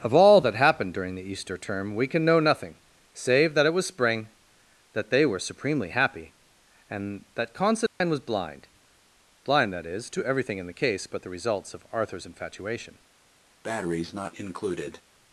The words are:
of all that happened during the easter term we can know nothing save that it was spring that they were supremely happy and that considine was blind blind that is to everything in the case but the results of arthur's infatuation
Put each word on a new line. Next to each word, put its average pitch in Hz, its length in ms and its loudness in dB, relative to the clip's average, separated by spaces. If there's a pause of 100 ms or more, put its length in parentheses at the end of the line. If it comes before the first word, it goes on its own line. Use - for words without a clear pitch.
of 117 120 0
all 202 260 10
that 107 140 0
happened 113 400 2
during 92 180 -4
the 92 160 -10
easter 95 300 -8
term 101 360 -6
we 123 120 0
can 160 180 0
know 165 140 6
nothing 143 380 0 (360)
save 143 400 2
that 147 140 4
it 160 60 2
was 180 120 0
spring 113 440 -2 (640)
that - 180 -4
they 143 160 4
were 101 100 0
supremely 127 520 -4
happy 82 440 -2 (560)
and 101 360 -8 (100)
that 117 180 -4
considine 214 560 0
was 151 100 -2
blind 85 480 -6 (760)
blind 131 300 2
that 85 120 -8
is 92 260 -8
to - 140 -4
everything 123 320 -2
in 92 80 -8
the 87 160 -10
case 110 240 -2
but - 160 -10
the - 80 -14
results 95 460 -4
of 87 160 -20
arthur's 104 340 -4
infatuation 92 720 -10 (2250)